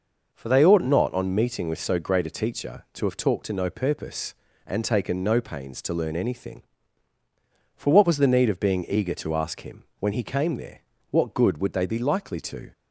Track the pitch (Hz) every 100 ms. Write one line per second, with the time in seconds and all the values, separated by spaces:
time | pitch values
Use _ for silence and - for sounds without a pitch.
0 | _ _ _ _ 113 131 165 202 127 135
1 | 71 90 95 98 123 - 85 80 - 90
2 | 82 92 80 - 117 - 65 62 _ -
3 | 101 - 143 117 - 98 92 - 131 147
4 | - - - - _ _ - 98 110 110
5 | 92 92 98 120 - 76 67 65 - 85
6 | 80 80 113 120 58 57 _ _ _ _
7 | _ _ _ _ _ _ _ _ 143 170
8 | 175 143 139 127 123 92 101 92 - 104
9 | 90 - 80 80 80 - - 53 _ _
10 | 104 120 113 139 165 131 90 - _ _
11 | _ - 110 - 113 76 92 92 92 113
12 | 127 190 - 85 - - 110 _ _